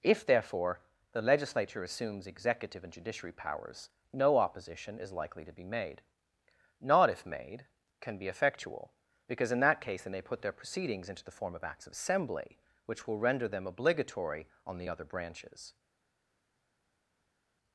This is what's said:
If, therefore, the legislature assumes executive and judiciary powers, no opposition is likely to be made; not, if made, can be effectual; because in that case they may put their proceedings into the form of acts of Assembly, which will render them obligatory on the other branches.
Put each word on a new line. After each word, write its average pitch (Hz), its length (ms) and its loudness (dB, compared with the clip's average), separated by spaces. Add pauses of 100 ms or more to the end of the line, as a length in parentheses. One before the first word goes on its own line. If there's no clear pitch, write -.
If, 208 220 6
therefore, 90 540 4 (320)
the 113 100 0
legislature 120 640 4
assumes 101 420 -6
executive 98 580 -2
and 90 80 -12
judiciary 87 420 -8
powers, - 560 -8 (220)
no 135 260 6
opposition 98 640 0
is 95 120 -10
likely 80 340 -6
to 82 80 -14
be 87 100 -14
made; 95 380 -6 (800)
not, 147 320 8
if - 120 -6
made, 80 440 -10 (320)
can 107 180 -8
be 95 100 -4
effectual; - 680 0 (340)
because 123 240 0
in 123 100 4
that 143 200 6
case 98 240 -6
they 95 60 -8
may 92 120 -6
put - 180 -6
their 101 120 -2
proceedings 107 560 -6
into 95 160 -12
the - 100 -16
form 87 220 -6
of 85 80 -10
acts - 240 -10
of - 60 -20
Assembly, 139 680 -4 (260)
which - 240 -8
will 107 100 -2
render 123 300 2
them 95 180 -4
obligatory 92 840 0 (160)
on 92 120 -6
the 90 120 -6
other 82 160 -6
branches. - 720 -10 (2000)